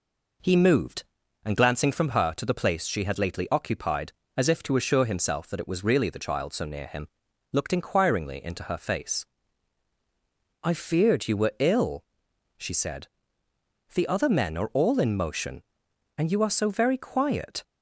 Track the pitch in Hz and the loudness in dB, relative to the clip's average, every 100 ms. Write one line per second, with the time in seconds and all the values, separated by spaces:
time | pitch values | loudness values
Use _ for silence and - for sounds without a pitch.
0 | _ _ _ _ - 180 185 135 67 - | _ _ _ _ 4 6 6 6 2 -10
1 | - _ _ _ 107 104 123 123 143 - | -14 _ _ _ -2 4 4 4 0 0
2 | 156 110 82 82 110 127 101 82 - 107 | 0 2 0 -2 -4 0 0 -2 -4 -4
3 | 98 98 98 90 90 151 - 113 - 73 | -2 -2 -2 -2 -2 -2 -2 -4 -2 -4
4 | 78 _ _ - 131 160 - 131 - 135 | -6 _ _ -2 0 0 0 0 2 2
5 | 120 92 - 76 - 92 - 92 101 135 | 2 0 -2 -4 -6 -8 -4 -2 2 2
6 | 98 - - 71 71 - 78 73 69 78 | 2 -4 -4 -4 -4 -6 -6 -6 -8 -10
7 | 76 _ _ _ _ 139 - 180 - 196 | -12 _ _ _ _ -4 0 -4 0 2
8 | 190 101 71 67 82 85 - 85 - 87 | 4 2 -2 -8 -10 -10 -8 -6 -4 -4
9 | - - - _ _ _ _ _ _ _ | -2 -6 -6 _ _ _ _ _ _ _
10 | _ _ _ _ _ _ 165 165 - 165 | _ _ _ _ _ _ -2 -2 0 2
11 | 226 143 - 104 107 - 147 226 107 71 | 4 2 0 2 0 2 2 2 0 -4
12 | _ _ _ _ _ _ - - 85 69 | _ _ _ _ _ _ -6 -4 -4 -6
13 | - _ _ _ _ _ _ _ _ - | -14 _ _ _ _ _ _ _ _ -2
14 | - 190 294 175 87 80 104 131 180 269 | 0 0 2 2 0 -2 -2 0 2 2
15 | 131 101 82 - - 65 _ _ _ _ | 2 2 -2 -2 -8 -10 _ _ _ _
16 | _ - 160 202 214 - 214 196 240 262 | _ -6 -2 0 0 2 0 2 0 0
17 | - 262 294 - - - - _ | -2 -2 0 -2 -6 -12 -14 _